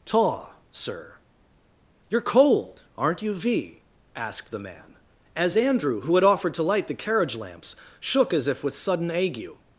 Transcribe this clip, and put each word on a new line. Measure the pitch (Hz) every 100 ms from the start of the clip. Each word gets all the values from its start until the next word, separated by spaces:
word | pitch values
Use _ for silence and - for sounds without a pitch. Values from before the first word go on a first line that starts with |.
Taw, | - 220 190 107 - - _
sir, | - - 90 73 - _ _ _ _ _ _ _ _ _
you're | 226
cold, | - 247 285 175 92 - _ -
aren't | 139 175
you | 214
V | 190 220 208 90 - _ _ _
asked | - 110 - -
the | 107
man, | 98 85 - - _ _ _
as | 156 175
Andrew, | 214 262 254 147 110
who | 139
had | 180
offered | 196 190 175
to | 151
light | 160 214 -
the |
carriage | 135 - 220 170
lamps, | 113 95 85 - - - -
shook | - 269 180
as | 160 127
if | 131
with | 143
sudden | - - 180 170
ague. | 165 185 120 90 - _